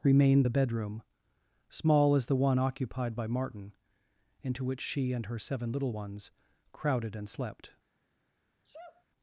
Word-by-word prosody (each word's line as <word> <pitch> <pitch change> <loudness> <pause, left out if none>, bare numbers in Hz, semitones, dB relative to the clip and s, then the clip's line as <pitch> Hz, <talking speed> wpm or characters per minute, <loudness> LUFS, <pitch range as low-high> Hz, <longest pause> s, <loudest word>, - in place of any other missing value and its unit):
Remained 140 -1 +7
the 125 - +2
bedroom, 115 -4 -1 0.7
small 145 -2 +5
as 130 -4 +1
the 140 - +2
one 135 -1 +3
occupied 130 -2 -2
by 115 -1 -4
Martin, 110 -5 -4 0.7
into 130 0 -3
which 130 +1 -3
she 130 -3 -1
and 120 -3 -3
her 115 +2 -6
seven 120 0 -4
little 135 -1 -2
ones 105 -2 -8 0.4
crowded 125 -8 -1
and 105 -1 -7
slept. - - -8
125 Hz, 135 wpm, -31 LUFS, 115-135 Hz, 0.7 s, Remained